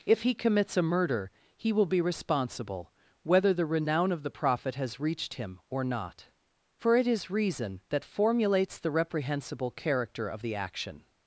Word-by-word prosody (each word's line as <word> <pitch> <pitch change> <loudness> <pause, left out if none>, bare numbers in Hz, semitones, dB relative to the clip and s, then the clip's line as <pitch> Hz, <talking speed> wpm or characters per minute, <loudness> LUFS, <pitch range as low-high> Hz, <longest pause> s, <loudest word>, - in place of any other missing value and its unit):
If 225 0 +5
he 250 +1 +4
commits 210 -5 +2
a - - +6
murder 160 - +1 0.3
he 225 - -1
will 210 -1 +5
be 185 0 +2
responsible, 125 - -2 0.3
whether 190 +4 +5
the 175 -2 0
renown 160 +3 +2
of 165 -5 -3
the 145 - -4
Prophet 130 -1 0
has 130 -3 -5
reached 155 +1 -2
him 95 -8 -8
or 135 0 -2
not; 125 -3 -5 0.5
for 230 0 +4
it 250 +1 +5
is 230 -6 0
reason 170 - -2
that 145 -1 -1
formulates 205 -3 +2
the 165 - -2
reprehensible 145 -5 -2
character 120 -8 -2
of 110 +3 -9
the 115 -2 -3
action. 100 -3 -6
155 Hz, 170 wpm, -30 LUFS, 125-190 Hz, 0.5 s, a